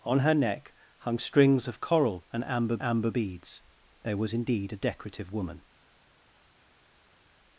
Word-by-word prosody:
On 130 +3 +3
her 155 +4 +5
neck 120 -10 0 0.3
hung 120 -1 -2
strings 135 -3 +5
of 120 -3 -7
coral 120 - +2
and 115 +1 -2
amber 120 -2 0
amber 115 -2 0
beads. 95 -8 -5 0.4
There 105 -3 -2
was 110 +1 -2
indeed 115 -4 -1
a - - -7
decorative 100 0 -5
woman! 90 -5 -6
115 Hz, 135 wpm, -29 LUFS, 105-125 Hz, 0.4 s, her